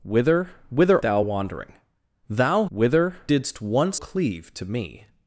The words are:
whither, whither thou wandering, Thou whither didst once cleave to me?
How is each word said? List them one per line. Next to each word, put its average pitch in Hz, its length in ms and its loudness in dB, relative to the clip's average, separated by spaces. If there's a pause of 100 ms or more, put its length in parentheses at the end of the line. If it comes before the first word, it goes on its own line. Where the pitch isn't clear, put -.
whither, 151 480 0 (180)
whither 175 320 4
thou 104 180 2
wandering, 98 560 -4 (540)
Thou 147 400 0
whither 151 560 0
didst 143 360 -2
once 131 360 -2
cleave 107 580 -6
to 95 120 -12
me? 101 400 -10 (200)